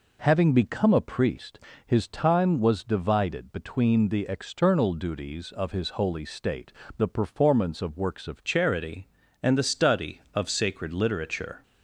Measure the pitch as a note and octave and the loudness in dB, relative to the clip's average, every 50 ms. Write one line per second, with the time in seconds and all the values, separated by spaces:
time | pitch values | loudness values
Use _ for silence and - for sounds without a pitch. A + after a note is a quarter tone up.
0 | _ _ _ _ - D3 D#3 D#3+ F3 D#3+ C3 B2+ G#2+ - - - - A3 G3 C#3+ | _ _ _ _ 2 2 4 6 6 6 6 6 4 2 0 2 4 6 6 4
1 | - - - - B2+ A#2 C2 - - - - - - - - - _ _ A#2+ A#2 | 2 0 0 2 2 2 0 -4 -14 -20 -20 -20 -20 -20 -20 -20 _ _ 2 2
2 | - - - - - D#3+ E3+ F3 F#3 F3+ F3 B2+ G#2+ A2+ A2+ G2 - - A2 G2 | 2 0 -8 0 2 2 4 4 4 2 2 4 4 2 2 2 -2 -2 -2 -2
3 | E2+ G2+ G#2+ G#2+ G2+ F2+ D2 C2 B1+ - - G2 - - - C3 A#2+ A#2 A2+ A2+ | 2 2 2 2 2 0 -4 -8 -12 -10 -12 -12 -12 -6 -2 0 2 4 4 4
4 | A2 G2 G#2+ G#2 G2 - G2 - - - - - F3 F#3 F#3+ E3 A#2+ G2 F2 D#2 | 4 2 0 -2 -2 -4 -8 -10 -10 -16 -4 0 2 2 4 2 2 0 0 -2
5 | F2+ F2 D#2+ C#2+ D2 C#2+ D2 E2 F2 - - G#2 G2 F2+ F#2+ F#2+ E2 - - - | -4 -6 -6 -6 -8 -10 -10 -10 -12 -12 -8 -6 -6 -4 -4 -6 -6 -6 -4 -2
6 | G#2 F#2 E2+ D#2+ D2+ - - - - G2+ D2+ B1+ - - _ - - - - - | -2 -2 -2 -6 -8 -10 -14 -8 -6 -6 -6 -6 -10 -18 _ -20 -20 -20 -4 -4
7 | A2+ F#2 _ A#2 G#2 - _ - C#3+ D3+ C#3+ A#2+ F#2+ F2 D#2 - F#2+ E2+ D2+ E2+ | -4 -2 _ -6 -6 -6 _ 0 2 4 4 2 0 -2 -4 -6 -6 -8 -6 -4
8 | F#2+ F#2 - - - - D2+ _ _ - - E3 F3+ D#3+ G2 E2+ D#2+ D#2+ E2+ F2+ | -4 -4 -4 -6 -12 -12 -12 _ _ -4 -2 0 0 0 -2 -2 -4 -8 -10 -12
9 | G2 _ _ _ _ _ _ _ - C3 C3 C3+ C3+ - - - E3 C#3+ A#2 F#2 | -14 _ _ _ _ _ _ _ 0 0 0 2 0 -2 -2 0 2 2 2 0
10 | E2+ D#2+ - - _ _ _ G#2+ F#2 - - - A2+ G2 - - - D#2+ E2+ F#2 | -4 -10 -12 -16 _ _ _ -4 -4 -4 -4 -2 -2 -4 -4 -6 -8 -6 -2 -2
11 | G#2+ A2+ A2 E2 D#2+ - - - - - - - _ _ _ _ | -2 -2 -2 -4 -6 -8 -8 -10 -8 -10 -12 -16 _ _ _ _